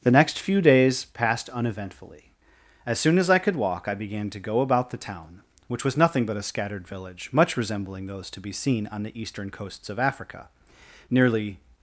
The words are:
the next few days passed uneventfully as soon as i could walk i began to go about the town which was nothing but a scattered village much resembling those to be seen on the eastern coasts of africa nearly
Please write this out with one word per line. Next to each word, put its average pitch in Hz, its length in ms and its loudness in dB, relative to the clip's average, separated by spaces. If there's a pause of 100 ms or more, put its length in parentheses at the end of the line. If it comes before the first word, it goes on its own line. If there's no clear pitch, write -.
the 123 80 4
next 143 280 6
few 196 220 2
days 131 520 6
passed 117 360 -2
uneventfully 104 800 -8 (560)
as 117 120 -2
soon 165 220 4
as 180 100 2
i 185 100 6
could 185 180 0
walk 92 320 -2
i 101 60 -2
began 104 360 -6
to 104 80 -12
go 110 220 -2
about 127 300 0
the 123 60 -8
town 87 460 -14 (240)
which 123 180 -6
was 135 120 0
nothing 147 280 2
but 104 120 -4
a 101 60 -6
scattered 101 440 -8
village 92 460 -14
much 160 240 2
resembling 98 500 -6
those 95 240 -10
to 98 100 -16
be 101 120 -10
seen 110 400 -2
on 104 100 -6
the 113 180 -10
eastern 101 300 -10
coasts - 380 -14
of 104 100 -8
africa - 480 -4 (640)
nearly 113 480 4 (240)